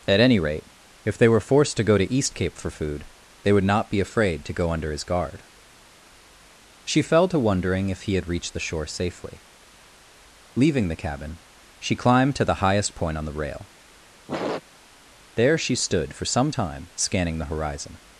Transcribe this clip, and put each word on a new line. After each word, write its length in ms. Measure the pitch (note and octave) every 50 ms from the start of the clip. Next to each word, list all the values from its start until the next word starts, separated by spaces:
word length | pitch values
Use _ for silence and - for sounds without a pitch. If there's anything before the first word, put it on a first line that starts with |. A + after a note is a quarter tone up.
| -
At 120 | - G2 G2+
any 200 | A#2+ C3 B2 G2
rate, 260 | D#2+ D2+ D2+ D2+ - - - - - - - - -
if 120 | A2 -
they 120 | - B2 A#2
were 100 | A2+ G#2+
forced 380 | - - C3+ C#3+ D3+ - -
to 60 | - G#2+
go 140 | G2 G#2+
to 140 | G2 F#2+ -
East 220 | B2 C3+ C#3 - -
Cape 240 | - G2 D#2 -
for 140 | - - E2
food, 340 | - - D#2+ D2+ D2 C#2+ C#2+ - - - - - - - -
they 100 | G2+ G2+
would 100 | G2+ F#2+
not 260 | G2 G2+ A2 - -
be 100 | - G2
afraid 460 | F#2 - - A#2 G#2+ F#2+ D#2+ D2 -
to 80 | - F2
go 180 | - F2 E2
under 200 | E2 D#2+ D2+ D#2
his 120 | D2+ C#2+ -
guard. 400 | - F2 F2+ E2 C#2 - - - - - - - - - - - - - - - - - - - - - - - - - - - - - - -
She 200 | - - D#3 C#3
fell 240 | - D#3+ E3 F#3
to 120 | F#3 F3+ D3+
wondering 500 | A2+ G#2+ G2 F#2 F2 F#2 F#2 F#2+ G2 G2
if 140 | F#2 - -
he 120 | - F#2+
had 120 | F#2 E2+
reached 260 | F2 F2 E2+ - - -
the 60 | E2+
shore 280 | - - F2+ D#2+ D#2
safely. 540 | - - - F#2 F2+ - - - - - - - - - - - - - - - - - - - - - - - - - - - - -
Leaving 320 | A#2 C3 E3 C#3+ C3+ G2+
the 80 | E2+ D#2+
cabin, 460 | - - D#2 D2 C#2 D2 D2+ D#2+ - - - - - - - - -
she 160 | - - A2
climbed 400 | - - B2 B2 B2+ C3 C#3+ C3+
to 100 | - -
the 160 | - F2 -
highest 340 | G2+ F#2+ G2 G#2 G#2 - -
point 220 | - - E2 D#2
on 80 | D#2 D#2
the 80 | D#2 C#2+
rail. 360 | D2+ D2+ C#2 - - G2+ - - - - - - - - - - - - - - - - - - - - - - - - - - - - - - - - - -
There 220 | - A#2 C3+ E3
she 180 | D#3 - - B2+
stood 380 | - - - G#2 F2 C#2+ C#2+ -
for 120 | - -
some 260 | - - A#2+ C3 D#3
time 400 | - - G#2 D#2 C#2 C2+ F2 - -
scanning 440 | - - - - F#2+ F2 E2 D#2+ D#2+
the 60 | D#2+
horizon. 560 | C#2+ D#2+ D#2 D#2 D2+ D2 D2 - - - - - - -